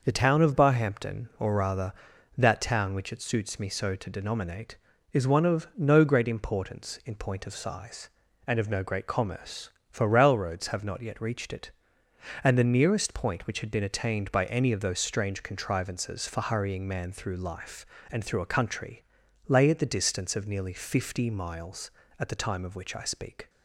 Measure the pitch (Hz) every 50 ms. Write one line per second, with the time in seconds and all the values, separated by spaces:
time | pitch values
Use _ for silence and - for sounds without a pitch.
0 | _ 135 113 - - 135 139 156 165 151 135 151 143 139 131 120 113 101 98 -
1 | - 98 98 104 120 - _ _ 110 104 104 101 95 95 95 95 95 92 - -
2 | - - - - _ _ - - 120 117 107 - - - 123 110 101 95 95 98
3 | 95 - 110 - - - - 113 98 - - - 104 95 - - 104 98 95 92
4 | - 98 95 101 98 104 113 113 92 85 87 98 117 - - _ _ _ _ _
5 | _ _ - 147 123 131 139 151 165 175 170 160 - - _ 226 147 139 147 156
6 | 160 139 143 123 113 120 113 107 - - 107 95 92 - - - - - - -
7 | _ - 107 - - - 95 95 - - - - - - - 90 107 - - -
8 | - - _ _ _ _ _ _ _ - 120 113 107 107 107 95 95 - 95 95
9 | - - - - 117 98 85 - - - - - - - _ _ _ _ - -
10 | 120 104 110 117 139 147 135 107 92 82 82 92 - - - 98 107 104 87 -
11 | 117 110 - - 113 113 120 - - - - 113 - - - _ _ _ _ _
12 | _ _ _ _ - - - - - 139 127 123 120 120 120 123 143 180 214 208
13 | - - - - - 113 87 87 - - 107 - - 107 107 110 101 98 - -
14 | - 117 110 104 98 95 - 98 92 - 117 123 131 127 113 98 104 92 90 -
15 | - - - 120 101 98 95 - - - 101 - - - 101 92 92 95 90 87
16 | - - 87 - - - - 123 - - 117 107 98 98 98 92 95 95 95 90
17 | 87 90 92 - - 98 92 90 90 87 80 - - - - - - - - -
18 | - - - 120 104 - - 101 87 - - - 120 110 - - - - - -
19 | _ _ _ _ _ _ _ _ _ - 139 127 139 151 160 156 147 117 - 98
20 | - - - - 92 - - 110 101 104 101 98 92 92 90 - - - - 131
21 | - - - - 120 117 110 98 90 85 82 82 85 87 98 - - - _ _
22 | _ _ _ - - - 113 - - 113 98 92 90 90 98 95 92 - - 107
23 | - - - _ - - _ - - _ _ _